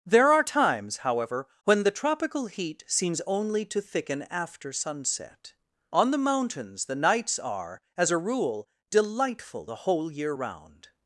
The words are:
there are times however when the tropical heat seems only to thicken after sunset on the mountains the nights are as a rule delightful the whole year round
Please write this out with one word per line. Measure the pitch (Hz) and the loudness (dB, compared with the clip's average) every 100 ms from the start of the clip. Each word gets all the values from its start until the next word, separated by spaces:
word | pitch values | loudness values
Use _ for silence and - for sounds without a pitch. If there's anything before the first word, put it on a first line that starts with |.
there | - 226 277 | 6 6 8
are | 311 | 6
times | 294 294 214 117 101 - | 4 2 4 2 -4 -4
however | 131 120 117 123 135 _ - | 0 0 -2 -4 -8 _ 2
when | 208 | 4
the | 202 | 4
tropical | 202 294 302 311 294 226 | 0 -2 0 -2 -4 -6
heat | - 170 156 - | -6 -8 -8 -4
seems | - 175 165 - | -2 0 -2 -2
only | 196 214 214 208 | -2 0 -2 -2
to | 208 | -6
thicken | 196 175 151 139 - | -2 -6 -4 -6 -4
after | 175 165 - 143 | -6 -6 -10 -10
sunset | 135 160 147 131 - - _ - _ _ _ _ | -6 -6 -4 -6 -6 -10 _ -20 _ _ _ _
on | 165 240 | 2 2
the | 285 | 2
mountains | 269 269 247 143 104 95 - | 0 0 -2 -6 -10 -10 -6
the | 135 | 0
nights | 160 226 220 - | 2 2 -2 -6
are | 127 101 85 92 _ - | -4 -6 -8 -12 _ -2
as | 170 | 0
a | 170 | 2
rule | 185 262 156 107 - _ _ | 0 -2 -2 -4 -10 _ _
delightful | 214 208 220 262 233 - 117 | 2 2 0 -2 -4 -12 -12
the | 78 | -10
whole | 113 - 170 160 | -6 0 0 -2
year | 147 147 | -4 -4
round | 139 120 85 76 76 - _ | -4 -6 -8 -18 -20 -20 _